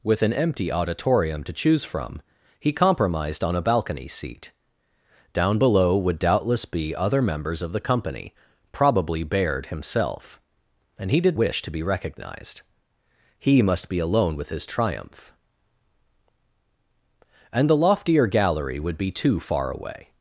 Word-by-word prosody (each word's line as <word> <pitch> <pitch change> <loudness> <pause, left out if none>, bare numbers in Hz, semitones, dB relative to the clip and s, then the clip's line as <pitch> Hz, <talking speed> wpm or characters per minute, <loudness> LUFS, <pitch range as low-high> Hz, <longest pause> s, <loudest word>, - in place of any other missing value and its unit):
With 110 -1 +1
an 110 +1 +3
empty 145 - -1
auditorium 85 - 0
to - - -9
choose 155 -2 +2
from, - - -8 0.4
he 150 - +1
compromised 95 - +1
on 90 -1 0
a 90 - -1
balcony 115 +4 -1
seat. - - -4 0.8
Down 95 +5 +1
below 95 -8 +5
would 90 -4 0
doubtless 115 +8 +1
be 80 -2 -4
other 100 +10 +1
members 80 -6 -2
of 85 -2 -5
the - - -3
company, 125 -3 -3 0.4
probably 90 - +2
Baird 90 +1 -1
himself, - - -4 0.6
and 95 - -6
he 160 - +4
did 185 -2 +3
wish 115 - +1
to - - -9
be 80 0 -5
recognized. - - -6 0.8
He 135 -2 +5
must 95 -4 +1
be 90 - -3
alone 85 0 +1
with 75 - -8
his - - -4
triumph. - - -5 2.2
And 135 +6 +3
the 155 - +6
loftier 170 -4 +4
gallery 85 - 0
would 80 +1 -5
be 95 +1 -3
too - - +1
far - - -3
away. - - -10
95 Hz, 145 wpm, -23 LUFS, 85-130 Hz, 2.2 s, the